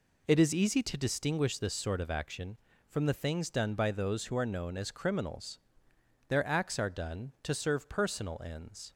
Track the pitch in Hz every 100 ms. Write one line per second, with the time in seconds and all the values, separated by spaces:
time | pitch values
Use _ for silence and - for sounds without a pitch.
0 | _ _ - 156 160 156 208 277 - 139
1 | 131 - 147 156 135 - 101 - 107 92
2 | 82 78 76 - 90 107 _ _ _ 151
3 | 147 135 143 170 160 127 107 107 107 101
4 | 98 110 - 127 120 95 87 92 101 -
5 | 175 196 90 80 - - _ - _ _
6 | _ _ _ 139 - 160 185 - 104 90
7 | 82 82 131 - - 143 156 143 - -
8 | 202 - 92 82 85 80 85 - -